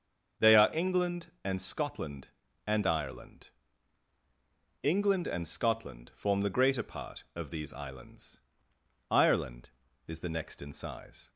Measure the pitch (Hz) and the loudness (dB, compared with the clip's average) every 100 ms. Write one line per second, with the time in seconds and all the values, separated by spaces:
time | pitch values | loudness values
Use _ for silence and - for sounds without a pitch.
0 | _ _ _ _ 110 110 107 - 185 180 | _ _ _ _ 8 10 8 4 0 2
1 | 175 175 - _ 196 190 - - 143 - | 0 -4 -10 _ -2 0 0 0 -2 -2
2 | 78 69 - _ _ _ - 107 92 80 | -6 -6 -12 _ _ _ -2 0 2 0
3 | 69 62 55 52 - _ _ _ _ _ | -2 -8 -14 -18 -20 _ _ _ _ _
4 | _ _ _ _ _ _ _ _ 139 190 | _ _ _ _ _ _ _ _ 0 2
5 | 202 190 165 87 85 - 117 113 71 58 | 2 2 0 -2 -4 0 0 0 -4 -12
6 | - - 104 101 101 107 131 127 - 73 | -16 -4 0 2 2 2 2 0 -6 -8
7 | 58 - - 85 78 78 73 67 69 65 | -10 -12 -12 -8 -6 -6 -6 -8 -10 -10
8 | 57 57 - - _ _ _ _ _ _ | -14 -12 -14 -14 _ _ _ _ _ _
9 | _ 120 165 107 67 60 - _ _ _ | _ 2 2 2 -2 -8 -18 _ _ _
10 | - 80 87 80 76 - 73 - 78 58 | -10 -6 -4 -4 -6 -10 -10 -8 -8 -10
11 | 50 - - | -14 -16 -16